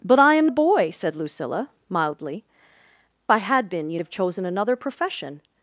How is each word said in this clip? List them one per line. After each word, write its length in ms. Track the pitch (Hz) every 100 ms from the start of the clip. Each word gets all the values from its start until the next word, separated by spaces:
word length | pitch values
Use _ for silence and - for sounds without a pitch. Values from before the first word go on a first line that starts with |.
But 160 | 185 262
I 140 | 277
am 120 | 311 311
a 140 | 254
boy," 320 | 311 392 165
said 220 | - 175
Lucilla, 560 | 156 151 - 131 147 277 _ _
mildly; 560 | 180 156 147 147 175 _ _ _ _ _ _ _ _ -
"I 80 | 214
had 320 | 196 262 202
been, 220 | 175 156
you 80 | 165
have 120 | 165
chosen 340 | - 185 180
another 300 | 180 185 208
profession. 680 | 247 277 - 370 - 139 147 _ _